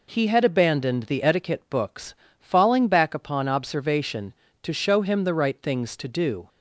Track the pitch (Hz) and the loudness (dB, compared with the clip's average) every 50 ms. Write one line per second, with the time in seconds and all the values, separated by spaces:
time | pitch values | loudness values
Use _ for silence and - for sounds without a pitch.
0 | _ - - 233 226 208 220 233 247 220 165 190 175 165 156 143 131 131 123 123 | _ -6 -2 -2 0 2 2 4 4 4 4 4 4 4 2 0 0 0 -2 -2
1 | 110 - 139 127 123 151 160 185 - - 160 - _ _ - 131 104 - _ - | -2 -2 -4 2 2 2 2 2 -2 -4 -6 -6 _ _ -2 -2 -2 -2 _ -16
2 | - - - _ _ _ _ _ _ _ - 180 196 226 247 262 247 208 185 170 | -18 -18 -20 _ _ _ _ _ _ _ 4 4 4 6 4 2 2 4 4 2
3 | 156 156 - 147 - - 147 139 135 135 135 139 131 - - 147 135 151 147 151 | 2 2 -2 -10 -8 -4 -4 -2 0 0 -2 -2 -2 -4 -8 -4 -2 -2 -2 -2
4 | 139 - - 110 101 98 - _ _ _ _ _ - - 160 - - 196 202 208 | -2 -4 -8 -8 -8 -10 -14 _ _ _ _ _ -10 -8 -8 -4 0 2 2 2
5 | 202 190 208 202 190 180 170 160 147 135 135 _ - 147 135 127 120 113 - - | 2 0 -2 0 0 -2 0 0 0 -2 -2 _ -4 -4 -2 -2 -4 -6 -8 -12
6 | - 127 117 165 175 147 107 87 87 _ _ _ | -12 -6 -4 -2 -2 -2 -2 -4 -10 _ _ _